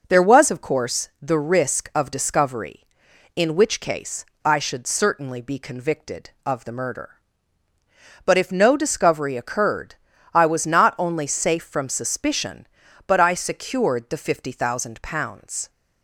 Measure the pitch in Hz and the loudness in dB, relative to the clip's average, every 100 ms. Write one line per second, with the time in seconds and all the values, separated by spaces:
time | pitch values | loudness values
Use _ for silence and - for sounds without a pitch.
0 | _ 185 185 254 302 180 - 131 123 - | _ 4 8 8 6 -2 -2 -2 -2 -4
1 | - _ 143 160 147 180 139 - - 156 | -8 _ -2 -2 2 2 2 -4 -4 -4
2 | 131 170 - 165 139 123 82 - _ _ | -4 -4 -2 0 0 -2 -10 -12 _ _
3 | _ _ _ - 165 156 233 - - 92 | _ _ _ -4 -2 2 2 2 -6 -8
4 | - - - _ 151 151 - 131 - - | -8 -14 -14 _ 0 0 -2 -8 -6 -2
5 | 208 - 139 123 120 139 - 123 127 151 | -2 -2 -8 -10 -8 -10 -10 -6 -4 -4
6 | - 87 - _ 139 127 - 120 127 110 | -8 -14 -14 _ -6 -6 -6 -8 -8 -8
7 | - _ _ _ _ _ _ _ _ _ | -14 _ _ _ _ _ _ _ _ _
8 | - - - 180 180 185 214 285 311 - | -20 -6 2 2 2 4 4 4 -2 2
9 | 180 160 143 123 - - 202 101 - - | 2 4 -4 -6 -6 0 0 0 -8 -20
10 | _ _ _ 170 165 160 160 170 214 - | _ _ _ 2 4 2 2 4 4 2
11 | 175 170 143 - 185 165 - 156 135 - | -4 -4 -4 -2 0 -2 -2 -6 -4 -6
12 | 117 - - - 101 69 - _ _ - | -6 -4 -4 -4 -6 -12 -20 _ _ -20
13 | - 190 175 180 - 165 - 262 196 123 | -2 2 4 2 -6 -8 -6 -2 0 0
14 | 117 160 - 143 135 - 123 123 120 110 | -4 -8 -4 -6 -6 -6 -4 -4 -8 -12
15 | - 156 120 98 - - - _ _ _ | -8 -6 -6 -10 -12 -12 -12 _ _ _